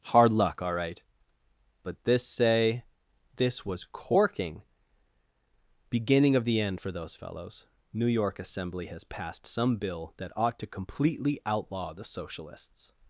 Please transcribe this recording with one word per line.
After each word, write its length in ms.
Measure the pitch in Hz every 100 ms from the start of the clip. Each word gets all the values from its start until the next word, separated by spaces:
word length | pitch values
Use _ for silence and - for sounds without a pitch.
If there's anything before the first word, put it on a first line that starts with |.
Hard 300 | - 120 117
luck, 280 | 110 92 -
all 120 | 90
right. 280 | 87 85 85 _ _ _ _ _ _ _ _
But 200 | 90 -
this, 220 | - 123
say, 580 | - - 117 113 113 120 - _ _ _ _ -
this 280 | 123 -
was 200 | 101 90
corking! 760 | - - - 185 208 - 87 87 _ _ _ _ _ _ _ _ _ _ _ _ _
Beginning 460 | 117 110 139 143
of 100 | 131
the 140 | 117 113
end 220 | 104 92
for 120 | 98
those 240 | 87 82
fellows! 520 | - 85 85 87 - - _ _
New 140 | 110 120
York 320 | 117 101 -
Assembly 480 | 92 - 90 90 82
has 180 | 80
passed 420 | - - 85 - -
some 300 | - 123 110
bill 360 | 98 85 82 -
that 140 | 90 -
ought 240 | 117 -
to 80 | 107
completely 760 | 98 95 - 147 139 135 143 107
outlaw 480 | 107 - 95 85
the 100 | 85
socialists! 880 | - - 78 - 78 - - - - _